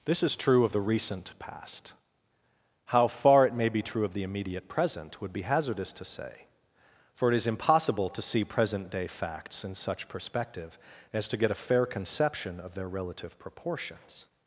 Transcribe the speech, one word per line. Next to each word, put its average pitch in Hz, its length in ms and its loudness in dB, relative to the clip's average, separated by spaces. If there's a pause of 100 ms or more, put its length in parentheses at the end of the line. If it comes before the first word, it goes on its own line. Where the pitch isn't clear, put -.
This 170 180 2
is 170 120 2
true 123 300 6
of 104 80 0
the 104 80 2
recent 101 600 -2
past. - 540 -14 (920)
How 120 240 4
far 139 360 8
it 117 80 0
may 120 140 2
be 110 140 2
true 107 240 0
of 92 80 -4
the 98 100 -2
immediate 95 460 -4
present 101 520 -4
would 95 120 -8
be 98 80 -4
hazardous 113 520 -2
to - 120 -14
say, - 400 -12 (680)
for 123 160 2
it 120 60 4
is 113 120 0
impossible 113 640 2
to - 120 -8
see 107 240 0
present 98 440 0
day 92 180 -4
facts - 580 -8
in 95 100 -8
such - 320 -6
perspective 90 720 -8 (340)
as 110 140 -4
to - 100 -2
get 107 140 4
a 101 40 0
fair 123 300 2
conception 98 760 -4
of 90 140 -12
their 92 140 -6
relative 90 520 -6
proportions. - 880 -10 (180)